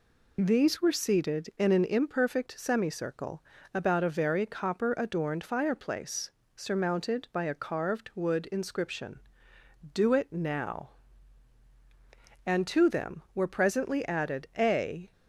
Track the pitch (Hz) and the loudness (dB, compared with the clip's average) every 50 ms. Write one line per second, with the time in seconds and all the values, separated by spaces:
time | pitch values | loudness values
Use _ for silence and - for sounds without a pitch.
0 | _ _ _ _ _ _ _ - 196 180 220 240 277 311 - - 349 349 302 - | _ _ _ _ _ _ _ 0 2 4 6 6 6 4 4 4 0 0 2 0
1 | - - 208 180 160 151 151 156 160 - _ - 202 196 190 185 185 - - 233 | 0 2 2 2 2 2 -2 -2 -4 -8 _ 0 4 6 6 6 4 4 2 0
2 | 285 294 - 262 254 247 - 254 247 - - - - - 247 233 196 156 - - | 0 0 2 0 0 2 0 -4 -4 -4 -14 -8 -2 0 0 2 0 -2 -2 -6
3 | 120 120 - - 131 - 156 156 _ - - - - - - 190 175 190 180 175 | -8 -10 -8 -8 -8 -8 -8 -12 _ -20 -20 -20 -20 -8 -8 0 2 2 2 4
4 | 175 175 151 165 156 151 160 185 214 220 - - - 190 175 - 233 233 240 - | 2 0 0 0 0 2 2 0 -2 -4 -6 -4 -4 -4 -2 -2 -2 -2 -2 -2
5 | 233 220 - 170 156 147 156 170 - - 240 247 285 311 254 - - - 110 95 | -4 -2 -2 -2 0 0 -2 -4 -4 -4 -2 -2 0 -2 -2 -4 -4 -6 -6 -6
6 | - - - - - - _ _ _ _ _ - - - 196 196 185 175 175 175 | -6 -8 -8 -8 -8 -10 _ _ _ _ _ -14 -6 -2 0 0 0 0 0 -2
7 | - - 226 247 - _ - 175 170 151 143 _ - - 165 160 160 180 214 226 | -2 -2 -4 -4 -6 _ -6 -4 -2 -2 -4 _ -6 -6 -4 -2 -2 -2 -2 -4
8 | _ - _ 190 170 170 165 165 170 - 196 196 185 - - - 175 - - - | _ -14 _ -4 0 0 0 0 -2 -4 -6 -6 -6 -4 -4 -6 -4 -4 -6 -10
9 | 127 98 - - - - _ _ - - - - - - - _ - 147 _ 190 | -10 -12 -12 -16 -20 -20 _ _ -20 -20 -20 -20 -20 -20 -20 _ -20 -6 _ 2
10 | 208 233 254 277 - _ - 175 170 151 147 147 123 107 57 - - - - - | 4 4 4 2 2 _ -6 -4 -2 -2 -2 -2 -4 -4 -6 -10 -12 -16 -20 -20
11 | _ - - - - - - - _ _ _ _ _ - - - _ - - _ | _ -20 -20 -20 -20 -20 -20 -20 _ _ _ _ _ -20 -20 -20 _ -20 -20 _
12 | - - - - - - - _ _ 180 185 185 185 - - 311 339 330 - 156 | -20 -20 -20 -20 -20 -20 -20 _ _ 0 0 0 0 2 4 4 4 6 4 0
13 | - - - 156 - _ _ 196 185 185 - - 185 196 - 254 - - 277 277 | -4 -6 -10 -14 -16 _ _ -2 -2 -2 2 2 2 4 4 0 -2 0 -2 -2
14 | - - 175 165 151 147 139 135 - _ _ - 226 226 196 135 95 - - 165 | -2 -2 -2 -2 -2 -2 -4 -6 -8 _ _ 0 2 2 4 2 0 -2 -6 -10
15 | 180 - _ _ _ | -12 -16 _ _ _